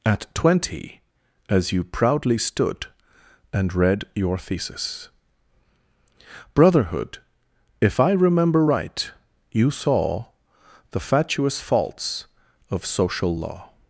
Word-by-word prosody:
At 110 -2 0
twenty, 170 +2 0 0.5
as 90 -1 +1
you 90 -1 0
proudly 120 - +1
stood - - -2 0.7
And 95 -3 -1
read 90 +2 +2
your 95 -3 -1
thesis, 90 - -6 1.4
"Brotherhood," 155 - +4 0.6
If 110 +3 +2
I 170 +9 +6
remember 170 -4 +4
right, 150 -2 0 0.4
you 115 +6 +3
saw 145 - -1 0.7
The - - -3
fatuous 140 -1 0
faults - - -2 0.4
of - - -5
social 90 -1 -1
law. 80 -1 -9
120 Hz, 100 wpm, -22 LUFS, -, 1.4 s, I